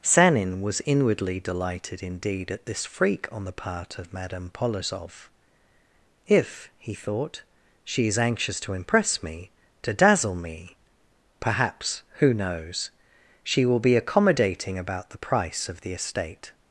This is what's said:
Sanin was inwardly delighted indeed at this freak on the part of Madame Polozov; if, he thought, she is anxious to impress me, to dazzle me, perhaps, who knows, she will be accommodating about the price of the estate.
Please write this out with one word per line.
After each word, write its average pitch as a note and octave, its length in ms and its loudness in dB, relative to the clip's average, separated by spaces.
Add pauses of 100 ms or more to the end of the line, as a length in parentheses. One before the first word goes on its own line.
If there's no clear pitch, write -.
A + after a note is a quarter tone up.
Sanin G#2 580 4
was G2+ 260 -2
inwardly G#2+ 520 2
delighted F2+ 600 -6
indeed F#2 480 -4
at - 160 -8
this A2 200 -6
freak - 500 -2
on G#2 100 -8
the F#2+ 80 -6
part F2+ 480 -8
of F2 140 -14
Madame F#2 360 -8
Polozov; F#2+ 800 -6 (960)
if, - 520 2
he G#2 180 -10
thought, A2 480 -6 (400)
she - 240 0
is G2+ 100 2
anxious A#2 440 -2
to - 120 -6
impress F#2+ 480 0
me, E2 300 -12 (320)
to A2+ 100 -2
dazzle F3 420 4
me, E2+ 420 -10 (640)
perhaps, - 640 -2 (160)
who C#3 140 6
knows, F2+ 580 -4 (520)
she - 220 2
will B2 160 4
be B2 160 6
accommodating A2+ 840 2
about F#2 300 -8
the - 80 -18
price - 520 -2
of F2 140 -12
the F#2 120 -8
estate. - 600 -8 (180)